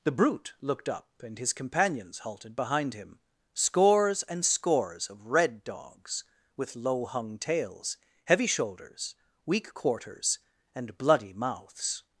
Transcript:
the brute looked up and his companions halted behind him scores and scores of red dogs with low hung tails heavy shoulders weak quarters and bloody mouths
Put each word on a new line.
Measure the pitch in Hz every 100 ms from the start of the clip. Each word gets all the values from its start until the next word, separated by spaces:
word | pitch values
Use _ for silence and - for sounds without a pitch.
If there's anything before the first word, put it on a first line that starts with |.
the | -
brute | 127 262 202 - -
looked | 135 139 -
up | 104 _ _
and | 117 110
his | 123
companions | - 131 156 196 135 90 -
halted | 113 104 110
behind | 113 117 147 143
him | 107 90 - _ _ _
scores | - - 180 196 208 202 196
and | - 175
scores | 170 - 185 147 92 87 -
of | 101 107
red | 151 165 113
dogs | 120 123 - - - - - _ _ -
with | 131
low | 120 123 127
hung | 117 123 113 107
tails | - 165 104 90 - - _ _
heavy | - 185 247
shoulders | - 113 92 - - - - _ _
weak | - 208 -
quarters | - 143 113 - - - - _ _ _
and | 131 120 98
bloody | 135 151 101
mouths | 95 127 - - - - - _ _